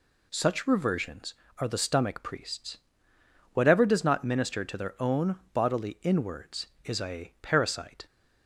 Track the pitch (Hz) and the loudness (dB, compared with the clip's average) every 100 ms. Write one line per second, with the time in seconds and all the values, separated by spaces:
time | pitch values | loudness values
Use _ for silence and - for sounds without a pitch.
0 | _ _ _ - 180 - - 240 127 90 | _ _ _ 0 0 0 0 2 2 -2
1 | - 87 - - _ - 123 113 - 139 | -4 -10 -14 -16 _ -8 -4 -2 0 2
2 | 113 - - - - - - - _ _ | 0 -4 -12 -12 -10 -12 -12 -16 _ _
3 | _ _ _ _ _ - 127 180 233 208 | _ _ _ _ _ 4 6 6 6 4
4 | 156 139 123 127 123 - 95 98 98 - | 2 0 0 0 0 -4 -6 -6 -8 -2
5 | 127 135 180 185 _ 120 120 123 104 - | 0 0 -2 -4 _ 0 0 0 -6 -4
6 | 175 185 104 76 - - - _ - 110 | 0 0 0 -10 -12 -12 -12 _ -8 -6
7 | 92 87 87 _ - 156 117 - - - | -6 -8 -12 _ 0 2 2 -4 -10 -16
8 | - _ _ _ | -20 _ _ _